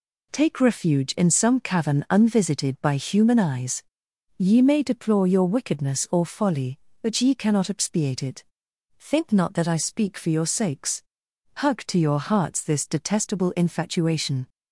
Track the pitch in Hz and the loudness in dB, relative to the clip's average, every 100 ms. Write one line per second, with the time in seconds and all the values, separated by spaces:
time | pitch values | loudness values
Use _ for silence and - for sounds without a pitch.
0 | _ _ _ - 320 - 254 - 175 143 | _ _ _ -2 -2 2 2 2 0 0
1 | 135 - 175 - 226 254 - 180 151 143 | -2 0 2 4 2 0 0 -2 0 -2
2 | - 190 226 226 175 143 139 135 151 143 | 2 4 4 4 0 -2 -4 -2 -2 -2
3 | - 202 220 240 170 127 127 - _ _ | 0 2 4 4 0 -2 -6 -8 _ _
4 | _ _ _ - 190 233 262 302 269 240 | _ _ _ -2 2 4 4 2 0 -4
5 | - 202 185 190 180 240 - 147 139 135 | 0 2 2 2 2 -2 -2 -4 -2 -4
6 | - 175 170 - 208 143 127 139 - - | -2 -2 -2 -2 -2 -2 -6 -8 -18 -8
7 | 226 220 247 269 214 208 185 196 - 175 | -6 0 0 0 0 0 0 -4 -4 -2
8 | 143 127 135 - _ _ _ _ _ _ | -2 -4 -8 -10 _ _ _ _ _ _
9 | - 302 330 202 170 - 170 165 - - | -2 -2 2 0 2 -2 0 -2 -4 -4
10 | 202 - 170 156 165 - 208 135 - - | -4 -2 -2 -2 -2 -2 -2 -4 -8 -8
11 | _ _ _ _ _ - 294 240 - 185 | _ _ _ _ _ -4 -2 -2 -2 0
12 | 151 143 143 208 165 - - 147 - 160 | 2 0 0 0 0 -4 -2 -4 -2 -6
13 | - 208 - 185 185 - 175 - 160 - | -2 -4 -2 -2 -2 0 -2 -2 -6 -2
14 | 165 160 - 135 131 _ _ | -2 -2 -4 -6 -6 _ _